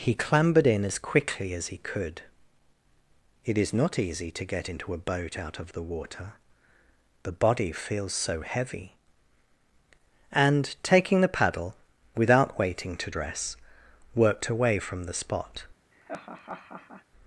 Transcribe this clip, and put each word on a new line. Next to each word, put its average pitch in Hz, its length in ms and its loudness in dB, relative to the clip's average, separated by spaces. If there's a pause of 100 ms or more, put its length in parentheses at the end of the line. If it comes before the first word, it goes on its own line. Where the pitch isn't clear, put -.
He 117 140 0
clambered 156 500 4
in 104 180 4
as 98 140 -4
quickly - 560 -2
as 85 140 -6
he 85 100 -10
could 85 460 -8 (1200)
(it 110 100 -2
is 101 160 2
not 131 280 0
easy 85 320 -4
to - 200 -10
get 90 200 -6
into 87 240 -8
a 82 100 -8
boat 90 340 -4
out 82 220 -10
of 85 140 -14
the 87 100 -8
water, 85 520 -10 (880)
the 90 100 -6
body 110 400 2
feels 101 400 -6
so 82 280 -4
heavy), 117 540 -8 (1400)
and, 143 520 2
taking 185 360 6
the 180 160 4
paddle, 90 400 0 (400)
without 120 420 6
waiting 92 380 -2
to - 160 -8
dress, 78 480 -6 (580)
worked 110 340 4
away 113 300 2
from 90 260 -6
the 87 100 -8
spot. - 500 -6 (1600)